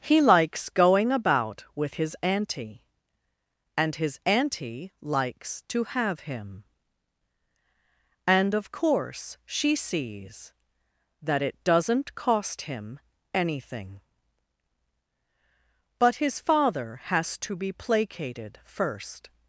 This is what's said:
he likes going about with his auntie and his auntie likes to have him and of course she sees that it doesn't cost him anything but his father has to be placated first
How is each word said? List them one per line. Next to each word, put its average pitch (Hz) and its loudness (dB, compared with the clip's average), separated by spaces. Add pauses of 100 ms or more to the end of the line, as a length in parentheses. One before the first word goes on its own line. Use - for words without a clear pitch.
he 311 4
likes 180 4
going 190 6
about 143 0 (120)
with 147 -2
his 160 -4
auntie 180 -4 (920)
and 156 0
his 156 -2
auntie 185 0
likes 135 -4
to 240 -2
have 220 -4
him 104 -10 (1600)
and 190 4
of 214 -4
course 175 -2
she 294 0
sees 104 -8 (680)
that 147 0
it - -4
doesn't 180 2
cost - -2
him 117 -10 (340)
anything 127 -4 (2000)
but 240 6
his 190 -2
father 156 0
has 165 -2
to 196 -8
be 190 -6
placated 139 -4
first - -6 (180)